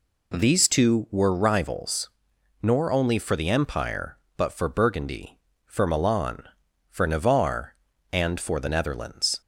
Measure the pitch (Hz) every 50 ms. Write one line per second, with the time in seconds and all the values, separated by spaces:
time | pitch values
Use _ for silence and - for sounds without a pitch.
0 | _ _ _ _ _ _ - 87 95 123 165 185 - - - - 120 117 117 113
1 | 110 _ - 98 98 98 92 90 101 110 107 98 80 - 60 - - - - -
2 | - - _ _ _ _ _ _ _ _ _ _ - 107 120 139 160 - 117 135
3 | 131 120 117 104 - - 101 76 78 85 110 139 147 - - - 62 58 - 50
4 | 50 - - _ _ _ _ - 90 71 - - 87 76 - - 110 120 - -
5 | 71 69 67 52 - - - _ _ _ _ _ _ _ - - 104 85 80 76
6 | 82 104 113 101 73 62 57 - - - _ _ _ _ _ _ _ _ _ -
7 | 95 80 80 78 78 117 139 135 95 69 62 58 - - _ _ _ _ _ _
8 | _ _ - 90 85 85 87 85 - - 87 71 65 71 78 80 80 78 69 58
9 | 57 57 - - - - - - _